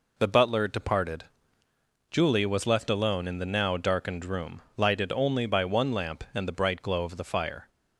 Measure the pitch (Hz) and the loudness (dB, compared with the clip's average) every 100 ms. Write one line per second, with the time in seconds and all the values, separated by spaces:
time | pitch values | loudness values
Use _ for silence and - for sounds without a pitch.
0 | _ _ 107 120 120 113 104 - - 101 | _ _ 4 4 4 2 0 -4 0 0
1 | 85 80 - _ _ _ _ _ _ _ | 0 -6 -12 _ _ _ _ _ _ _
2 | _ - 165 110 101 98 117 110 - 101 | _ 2 4 4 2 0 2 2 2 0
3 | 110 95 90 90 92 104 101 90 90 92 | 0 0 -4 -4 -2 0 0 0 0 0
4 | 98 87 90 92 80 - - - 104 101 | -2 -8 -6 -6 -6 -12 -14 0 0 2
5 | 95 123 139 131 113 101 92 110 135 110 | -2 0 0 0 2 0 2 0 0 -2
6 | 82 80 - - 92 85 95 90 - 87 | -4 -8 -8 -6 -6 0 -2 0 -2 -2
7 | 87 87 87 98 82 - - _ _ | -2 -8 -4 -2 -2 -8 -16 _ _